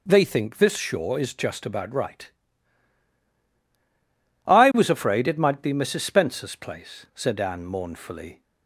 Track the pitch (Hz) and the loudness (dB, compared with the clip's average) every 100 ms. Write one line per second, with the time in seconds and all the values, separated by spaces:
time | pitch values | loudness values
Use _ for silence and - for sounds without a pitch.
0 | - 196 170 120 107 - 208 - - 87 | 6 4 4 -2 -4 2 2 2 -6 -6
1 | 82 135 185 - 117 - 113 101 92 131 | -4 -4 -6 -4 -6 -6 -8 -8 -6 -6
2 | 101 - - _ _ _ _ _ _ _ | -6 -10 -20 _ _ _ _ _ _ _
3 | _ _ _ _ _ _ _ _ _ _ | _ _ _ _ _ _ _ _ _ _
4 | _ _ _ _ - 196 269 240 - - | _ _ _ _ 4 6 8 6 2 2
5 | 117 104 135 156 151 143 147 143 139 156 | 0 0 0 0 0 0 -4 -2 -4 -6
6 | - 202 156 - - - - 85 - - | 2 2 2 -4 -14 -14 -14 -14 -16 -20
7 | - - 131 104 95 90 87 95 87 82 | -20 -6 -4 -2 -4 -6 -8 -8 -8 -12
8 | - 85 85 - _ _ | -14 -14 -14 -18 _ _